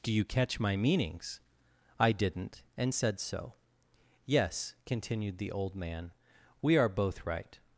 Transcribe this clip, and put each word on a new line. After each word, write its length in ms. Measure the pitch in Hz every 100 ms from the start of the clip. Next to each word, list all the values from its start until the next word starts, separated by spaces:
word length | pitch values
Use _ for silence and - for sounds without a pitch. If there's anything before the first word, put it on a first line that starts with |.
Do 80 | -
you 140 | 110
catch 340 | 101 131 127 -
my 160 | 107
meanings?" 640 | 98 120 180 85 82 - - _ _ _ _ _ -
I 140 | 117
didn't 500 | 101 98 90 90 - - -
and 180 | 123
said 260 | - 117 98
so. 360 | - - 120 - _ _ _ _ _ _
"Yes," 500 | - 139 90 - - - -
continued 520 | 120 - 110 104 92
the 120 | 98
old 240 | 98 98
man, 380 | 95 85 82 85 _ _ - - _
"we 160 | 143 160
are 120 | 113
both 380 | 95 98 - -
right. 320 | 85 - - _